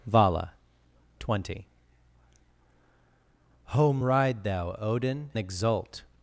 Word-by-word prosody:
Vala. 105 -7 +4 0.7
Twenty. 100 -4 -4 2.0
"Home 145 - +3
ride 130 -4 +2
thou, 90 -3 -3
Odin! 130 +7 -2
exult. 105 +2 -2
110 Hz, 70 wpm, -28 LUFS, 95-130 Hz, 2.0 s, Vala